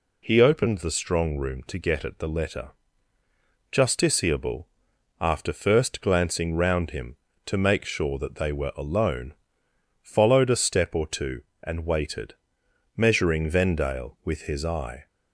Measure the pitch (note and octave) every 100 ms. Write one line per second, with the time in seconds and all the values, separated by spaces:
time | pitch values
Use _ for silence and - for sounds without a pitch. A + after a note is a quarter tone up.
0 | _ _ - A2+ B2+ D#3 - G#2 E2 -
1 | - E2+ E2 D2 C2+ C2 - F2 E2+ D2+
2 | C2+ - D#2+ E2 D2+ - C2+ _ _ _
3 | _ _ _ _ _ _ _ - C3 -
4 | E3 - E2+ C#2+ - B1 - _ _ _
5 | _ _ E2 D#2 - - G2+ A2 C3 -
6 | G#2 F2 F2 - E2+ E2 F2+ F2+ E2 D2
7 | A#1+ - _ _ - G2 G2 G2+ - -
8 | D2+ C2+ C#2+ - D2+ C#2+ C#2+ - D2 F#2
9 | G#2+ B1 C2 - _ _ _ _ _ _
10 | - - A2 C3+ B2+ A#2+ - F#2+ E2+ E2
11 | D#2 - C#2+ B1 _ _ - E2 E2 D#2+
12 | D2+ - - - _ _ _ _ _ -
13 | A2+ A2 F2 D#2 D#2+ F2+ F#2 D#2+ C#2 C2
14 | B1 - - D2+ - C#2+ E2 E2 B1+ B1
15 | - _ _